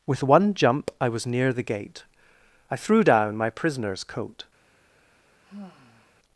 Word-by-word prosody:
With 140 -1 -3
one 165 +9 +5
jump 150 -5 +1
I 130 - 0
was 115 +1 -6
near 130 +2 0
the 125 0 -5
gate. 100 -1 -9 0.7
I - - -4
threw 220 +1 +3
down 105 - +4
my 110 +1 -2
prisoner's 115 - -5
coat. - - -11
125 Hz, 130 wpm, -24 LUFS, 110-145 Hz, 0.7 s, one